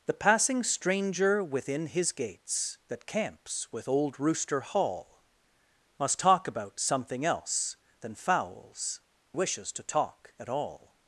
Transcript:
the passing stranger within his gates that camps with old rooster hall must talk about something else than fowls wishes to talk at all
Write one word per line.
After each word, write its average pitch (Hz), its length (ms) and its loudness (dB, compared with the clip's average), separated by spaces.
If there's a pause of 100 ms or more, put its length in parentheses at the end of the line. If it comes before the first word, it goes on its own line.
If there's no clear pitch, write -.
the 156 80 0
passing 226 480 4
stranger 196 800 2
within 139 420 -2
his 165 260 0
gates - 760 -4
that - 180 -8
camps - 680 -6
with 113 160 -8
old 139 320 2
rooster 147 420 0
hall 120 640 -2 (760)
must 139 180 2
talk 180 300 6
about 104 320 -6
something 131 440 0
else - 540 -2 (220)
than 110 160 -10
fowls - 840 -2 (300)
wishes 160 420 -2
to - 100 -10
talk - 560 -2
at 113 100 -10
all 123 460 -6 (140)